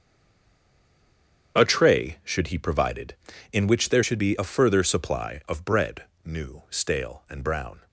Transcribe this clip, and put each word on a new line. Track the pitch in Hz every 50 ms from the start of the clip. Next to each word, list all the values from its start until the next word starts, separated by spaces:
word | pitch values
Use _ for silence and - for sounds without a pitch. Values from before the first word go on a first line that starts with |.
| _ _ _ _ _ _ _ _ _ _ _ _ _ _ _ _ _ _ _ _ _ _ _ _ _ _ _ _ _ _ _
A | - 123
tray | - - - 165 151 87 62 58 67 82 -
should | _ - - - 82 -
he | 92 80
provided, | - 85 76 73 69 62 60 - 58 - - _ _ - - - - _
in | - 107 101
which | 101 117 117 - -
there | - 127
should | 110 - 120
be | 107 101 98 101
a | - 98
further | - - - 135 117 98 95 90
supply | - - 87 - - 73 60 57 55 60 71 - -
of | 82 78 90
bread, | 101 107 107 78 55 - - - _ _ _ _
new, | 82 80 80 76 62 - 76 _ _
stale, | - - - - 80 67 64 58 64 - _
and | _ 69 69 65
brown. | 76 80 76 62 60 - - _ _